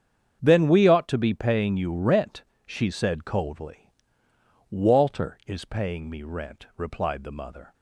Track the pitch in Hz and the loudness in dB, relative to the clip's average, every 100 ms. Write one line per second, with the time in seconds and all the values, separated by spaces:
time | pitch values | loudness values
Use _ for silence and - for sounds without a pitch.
0 | _ _ _ _ 147 170 151 180 190 170 | _ _ _ _ 4 4 6 6 6 4
1 | - 123 113 104 120 113 104 95 90 85 | 2 -2 0 0 0 0 0 0 -2 0
2 | 95 - - - _ _ _ - 107 - | 2 2 0 -12 _ _ _ -4 -4 -2
3 | 101 82 - 101 76 76 78 - _ _ | -4 -4 -4 -6 -6 -10 -14 -16 _ _
4 | _ _ _ _ _ _ _ 95 104 127 | _ _ _ _ _ _ _ 0 4 4
5 | 143 - 95 - - 98 - 107 95 85 | 2 -2 -8 -8 -12 -12 -8 -6 -6 -6
6 | 80 80 76 82 71 - - - 82 - | -10 -12 -10 -10 -10 -16 -20 -12 -10 -6
7 | 85 71 71 73 65 - - _ | -6 -6 -12 -14 -14 -16 -20 _